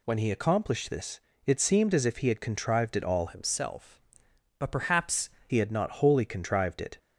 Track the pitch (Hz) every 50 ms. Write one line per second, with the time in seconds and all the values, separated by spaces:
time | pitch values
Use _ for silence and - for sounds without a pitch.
0 | _ - 117 110 110 110 98 - - 160 175 214 214 - 117 - - - - -
1 | - - - - _ _ _ _ _ - 139 - - - 190 208 220 214 185 147
2 | 123 120 - - 135 123 110 - - 120 107 - - - 113 113 117 110 - 101
3 | - - 92 87 85 85 - 92 - - - - 147 52 50 - - - - _
4 | _ _ _ - _ _ _ _ _ _ _ _ 143 - - 131 - - 143 -
5 | - - - - - - - _ _ _ - 117 104 101 113 110 95 - - -
6 | - 143 147 131 110 - - 98 87 - 101 98 95 87 - - - - - -
7 | _ _ _